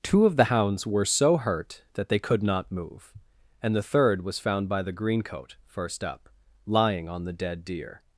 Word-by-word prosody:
Two 205 +3 +6
of 210 -6 +5
the 125 -3 +8
hounds 110 -4 +1
were 105 -1 +1
so 145 +11 +5
hurt - - -5
that - - -5
they 105 - +3
could 110 0 0
not 95 -3 -1
move, 90 -4 -10 0.5
and 110 -1 0
the 105 - 0
third 105 -5 +3
was 95 0 -5
found 100 -3 -1
by 100 -1 -1
the 95 0 -6
greencoat 110 +2 -4
first - - -7
up, - - -8 0.4
lying 105 -6 +2
on 85 0 -8
the 90 - -7
dead 85 -1 -7
deer." 90 -2 -10
100 Hz, 200 wpm, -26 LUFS, 95-110 Hz, 0.5 s, the